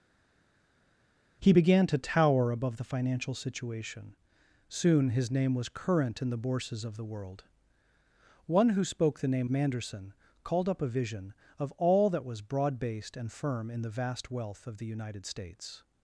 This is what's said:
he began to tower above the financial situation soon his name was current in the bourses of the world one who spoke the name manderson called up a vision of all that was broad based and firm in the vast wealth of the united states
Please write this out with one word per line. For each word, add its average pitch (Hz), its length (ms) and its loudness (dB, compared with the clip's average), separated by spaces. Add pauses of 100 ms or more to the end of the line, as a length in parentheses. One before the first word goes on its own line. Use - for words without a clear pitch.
(1400)
he 196 120 8
began 180 360 8
to 143 120 0
tower 135 520 4
above 117 280 -4
the 123 120 -10
financial 127 420 -2
situation 113 840 -10 (520)
soon 151 420 4
his 120 200 0
name 135 240 2
was 123 140 -2
current 143 520 0
in 123 100 -2
the 120 60 -2
bourses 120 460 -4
of 110 140 -10
the 113 80 -10
world 101 400 -12 (1000)
one 208 240 6
who 196 120 2
spoke 156 380 0
the 139 80 0
name 127 200 0
manderson 123 640 -2 (300)
called 180 260 -2
up 180 140 -2
a 139 40 -2
vision 110 460 -4 (240)
of 143 220 -4
all 190 320 4
that 156 140 -4
was 113 180 -10
broad 139 360 -2
based 110 380 -6
and 117 140 -6
firm 117 400 -4
in 120 100 -6
the 113 80 -6
vast 123 400 -6
wealth 113 380 -8
of 113 100 -12
the 113 80 -10
united 107 400 -8
states - 560 -12 (220)